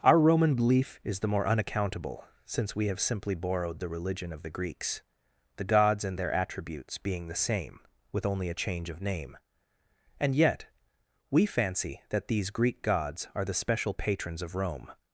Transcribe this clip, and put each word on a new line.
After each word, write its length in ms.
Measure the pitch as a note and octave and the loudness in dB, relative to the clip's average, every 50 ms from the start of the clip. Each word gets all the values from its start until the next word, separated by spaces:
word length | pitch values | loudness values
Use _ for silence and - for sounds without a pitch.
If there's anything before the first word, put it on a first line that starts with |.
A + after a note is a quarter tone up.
| - | 6
Our 140 | C3 D3+ | 8 6
Roman 380 | E3 D3+ D#3+ E3 D#3+ D#3+ D#3 C#3 | 8 8 8 8 6 6 4 4
belief 440 | A#2 A#2 A#2+ B2+ C3 C3 - - - _ | 4 4 6 6 4 4 0 -6 -8 _
is 160 | A2+ G2 - | -4 -2 0
the 80 | - | 0
more 180 | G#2 G#2 G2+ - | 2 2 2 2
unaccountable 800 | - A2 G#2+ G2+ - - G#2+ G#2 G2 - F2+ - C#2+ A#1 - - - _ _ _ | 2 2 2 0 0 -2 -2 -2 0 -2 -4 -6 -6 -8 -8 -12 -20 _ _ _
since 320 | - - - A2 G2 - | -6 -4 -4 -4 -2 -2
we 120 | G#2 G#2+ | -2 0
have 120 | G2+ F#2+ F#2 | 0 0 -2
simply 360 | - - A#2 G2+ - G#2 F#2+ | -2 -2 -2 -2 -2 -2 -2
borrowed 440 | E2+ F2+ F2+ F#2 F2+ F2 E2+ E2 - | -2 0 -2 0 0 0 -2 -4 -4
the 80 | F2+ | -6
religion 460 | E2+ E2 E2+ F2 F#2 F#2+ F#2 F2+ E2+ | -4 -4 -4 -2 -4 -4 -4 -6 -8
of 120 | E2 D#2 E2 | -8 -8 -10
the 60 | E2 | -8
Greeks, 520 | D#2 - F#2 E2+ - _ - - - - _ _ _ _ _ _ _ _ _ _ _ - | -6 -4 -4 -4 -6 _ -6 -6 -6 -8 _ _ _ _ _ _ _ _ _ _ _ -8
the 60 | G2 | -2
gods 420 | F#2+ A2 G#2+ G#2+ G#2 G#2+ G#2 - | 2 4 6 6 4 2 0 -2
and 120 | G2 F#2 F2 | -4 -4 -2
their 140 | F#2 - | -2 0
attributes 640 | - F2+ F#2 - - - E2+ E2+ D#2+ C#2 - - - | 0 0 -2 -2 -4 -10 -8 -8 -10 -10 -10 -12 -14
being 320 | - _ G2 F#2 F2 E2+ E2 | -8 _ -6 -4 -4 -6 -6
the 80 | E2 | -4
same, 440 | - - - A2+ G2 D#2 A1+ G1+ - _ _ _ _ _ _ | -4 -2 -2 -2 -2 -4 -8 -14 -20 _ _ _ _ _ _
with 140 | - G2+ - | -6 -2 0
only 240 | G2+ G2 F#2+ F#2 F2 | 0 0 0 -2 -2
a 60 | E2+ | -2
change 340 | - - G#2+ F#2 E2+ E2+ E2+ | -4 -4 -4 -4 -4 -4 -6
of 140 | D#2 E2 | -8 -4
name; 340 | F#2+ G2+ F#2+ E2+ C#2+ B1 - - _ _ _ _ _ _ _ _ _ _ _ _ _ _ _ - | -4 -4 -4 -4 -6 -10 -14 -20 _ _ _ _ _ _ _ _ _ _ _ _ _ _ _ -2
and 160 | - C#3 C3 | -2 0 4
yet 340 | C#3 D#3+ C3 - - - - _ _ _ _ _ _ _ _ _ _ _ _ | 4 4 4 2 -2 -10 -20 _ _ _ _ _ _ _ _ _ _ _ _
we 160 | C3 D3+ G#3 | 4 4 4
fancy 540 | G#3 - B2+ A2 F#2+ F2+ - - D#2+ C2+ - _ _ | 4 2 0 0 0 -2 -4 -4 -6 -8 -8 _ _
that 160 | - G#2 - - | -2 -2 0 0
these 220 | A2+ G#2+ F#2+ G2 | 0 0 0 -2
Greek 320 | - - A#2 B2 - _ | 0 2 2 2 2 _
gods 460 | - A2 G2 E2+ D2+ D2 D2+ - - - _ | 0 0 0 2 0 -4 -6 -10 -12 -8 _
are 100 | G#2 G2 | -4 -4
the 80 | F2+ | -2
special 400 | F#2 - - - A2+ G#2+ - G#2+ | -2 -2 -2 -2 -2 0 -2 -2
patrons 500 | F#2+ - - G#2+ G2+ - - F2 E2+ E2 | -2 -2 0 -2 -2 -2 -4 -8 -6 -6
of 120 | F2 E2+ F#2 | -6 -6 -4
Rome. 360 | F#2 G2 F2+ D2+ C2 A#1+ - - _ _ _ | -2 -2 -2 -4 -6 -10 -14 -18 _ _ _